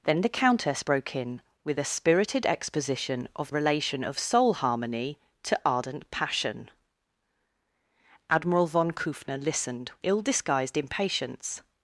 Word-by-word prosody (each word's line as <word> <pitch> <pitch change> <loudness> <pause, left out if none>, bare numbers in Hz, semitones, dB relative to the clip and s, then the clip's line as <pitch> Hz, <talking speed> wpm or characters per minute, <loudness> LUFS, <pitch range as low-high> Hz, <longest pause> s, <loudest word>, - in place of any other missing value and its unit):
Then 155 +2 +3
the 235 - +3
Countess 235 - +3
broke 140 -2 0
in 125 -2 -5 0.2
with 150 -1 -2
a 145 - 0
spirited 200 - +3
exposition 135 -3 -2
of 145 -1 -6
relation 150 -2 +1
of 140 +2 -5
soul 240 -3 +5
harmony 120 +3 -2 0.2
to - - +1
ardent 125 +1 -1
passion. - - -2 1.6
Admiral 175 +2 +4
von 165 +1 +2
Kufner 140 -4 -5
listened 125 -5 -2
ill 200 +3 +2
disguised 140 - +1
impatience. 175 +6 -2
150 Hz, 120 wpm, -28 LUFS, 130-175 Hz, 1.6 s, soul